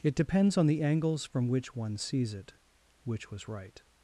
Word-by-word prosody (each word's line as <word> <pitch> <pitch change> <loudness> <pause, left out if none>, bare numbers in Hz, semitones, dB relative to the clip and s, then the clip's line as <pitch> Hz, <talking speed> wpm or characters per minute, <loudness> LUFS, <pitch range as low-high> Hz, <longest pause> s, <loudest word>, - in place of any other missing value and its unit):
It 150 -3 +2
depends 190 +5 +3
on 170 -4 +6
the 155 +1 +3
angles 155 0 +1
from 125 -2 -1
which 130 +1 -2
one 110 -3 -5
sees 120 -1 -2
it 95 -2 -14 0.5
which 110 -2 -7
was 105 0 -12
right. 100 -4 -12
130 Hz, 195 wpm, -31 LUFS, 110-155 Hz, 0.5 s, on